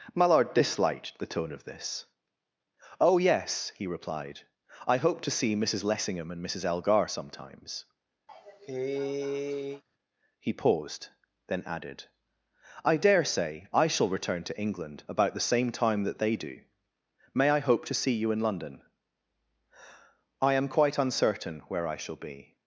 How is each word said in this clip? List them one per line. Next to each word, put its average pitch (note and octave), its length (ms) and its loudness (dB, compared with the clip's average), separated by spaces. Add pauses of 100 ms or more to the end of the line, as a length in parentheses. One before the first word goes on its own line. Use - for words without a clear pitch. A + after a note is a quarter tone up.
(140)
Mallard F3 380 6
disliked - 640 2
the - 80 -4
tone D#2+ 240 -4
of C#2+ 140 -12
this. - 400 -10 (960)
"Oh F3 200 6
yes," E3 560 0
he G#2 100 -6
replied. D#2 560 -6 (460)
"I B2 100 4
hope E3 240 2
to C#3 100 -4
see A2 240 0
Missus G#2 280 -2
Lessingham F#2+ 480 -2
and F2 100 -8
Missus F2 240 -6
Elgar F2+ 420 2
sometimes." - 760 -12 (2500)
He A2+ 140 -2
paused; D#2+ 560 0 (380)
then F#2 180 -4
added: D2 400 -10 (800)
"I D#3+ 100 4
dare G3 300 4
say E2 480 -4
I D3+ 140 4
shall A#2+ 200 2
return F2+ 360 -2
to - 140 -8
England F2 520 -6
about G2+ 240 2
the - 160 -4
same B2 220 2
time G#2+ 320 0
that F#2+ 160 -4
they A2 180 0
do. C2 240 -10 (720)
May C3+ 160 4
I D3 100 4
hope B2+ 260 4
to C#3 80 -4
see B2+ 200 0
you A2 180 0
in G#2+ 80 0
London?" E2 420 -4 (1600)
"I C3+ 120 4
am C3+ 160 2
quite D3 280 4
uncertain G#2+ 680 0
where F2 180 -2
I D#2 120 -4
shall - 180 -8
be." C#2+ 400 -14 (100)